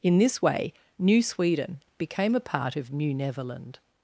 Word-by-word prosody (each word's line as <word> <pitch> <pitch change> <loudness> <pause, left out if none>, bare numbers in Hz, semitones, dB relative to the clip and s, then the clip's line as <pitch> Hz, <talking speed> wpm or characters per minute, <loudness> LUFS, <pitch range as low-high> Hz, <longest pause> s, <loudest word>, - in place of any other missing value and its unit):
In 180 -1 +5
this 250 +6 +4
way - - +1 0.3
New 205 +5 +6
Sweden 170 - -1 0.2
became 195 +7 0
a 250 - +2
part 140 - -3
of 140 -4 -6
New 145 0 -2
Netherland. 130 -2 -7
165 Hz, 165 wpm, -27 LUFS, 140-200 Hz, 0.3 s, New